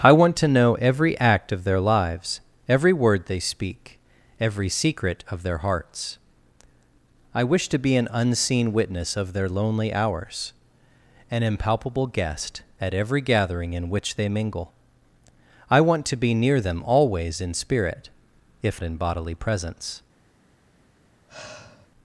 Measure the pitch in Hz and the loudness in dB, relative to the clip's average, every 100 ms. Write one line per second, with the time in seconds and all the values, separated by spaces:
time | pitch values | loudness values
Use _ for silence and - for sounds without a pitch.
0 | 127 156 175 170 156 131 120 110 123 131 | 8 8 6 4 4 6 6 4 2 2
1 | 165 - 120 101 - 95 95 95 98 110 | 0 2 4 4 0 -4 0 2 2 2
2 | 87 82 - - _ _ - 131 175 175 | 0 -4 -8 -12 _ _ 0 4 4 4
3 | 117 101 - 92 - - 95 - - - | 4 2 0 -4 -4 -6 -8 -8 -18 -20
4 | _ _ _ _ 113 101 95 - 160 151 | _ _ _ _ -4 -2 -2 0 -2 0
5 | 92 85 - 87 92 85 98 90 - - | -4 -4 -8 -8 -4 -4 -2 -4 -4 -12
6 | - - _ _ _ _ - _ _ _ | -12 -14 _ _ _ _ -20 _ _ _
7 | _ _ _ 120 123 175 - 147 135 127 | _ _ _ -4 0 0 0 0 2 2
8 | 117 117 123 117 - 123 117 107 101 90 | 2 0 0 0 0 0 2 0 0 -4
9 | 85 104 95 95 95 92 110 110 110 101 | -4 -4 -4 -4 -2 0 0 0 -2 -2
10 | 110 85 - - - _ _ _ _ _ | -2 -4 -8 -12 -12 _ _ _ _ _
11 | _ _ _ 117 113 104 110 110 135 127 | _ _ _ -2 -2 -2 0 -2 -2 -4
12 | 131 107 82 76 - - - _ 95 92 | -2 -2 -4 -6 -10 -12 -20 _ -4 -2
13 | 107 143 131 113 92 87 87 87 87 101 | -2 -2 2 2 2 -2 -4 -6 -4 -4
14 | - - 104 107 107 90 - _ _ _ | -4 -4 -2 -2 -2 -4 -10 _ _ _
15 | _ _ _ _ _ _ - 131 160 165 | _ _ _ _ _ _ 2 4 4 2
16 | - 127 120 113 123 139 95 80 76 131 | -2 -2 0 2 2 2 0 -4 2 2
17 | 143 90 82 78 90 85 - 131 87 - | 4 0 -4 -6 -6 -6 -2 -2 -2 -4
18 | - _ _ _ _ _ 107 - 85 82 | -16 _ _ _ _ _ -4 -4 -8 -4
19 | 87 85 82 82 - 104 82 - - - | -4 -4 -6 -6 -4 -4 -4 -10 -14 -14
20 | _ _ _ _ _ _ _ _ _ _ | _ _ _ _ _ _ _ _ _ _
21 | _ _ _ - - - - - _ _ | _ _ _ -20 -18 -18 -20 -20 _ _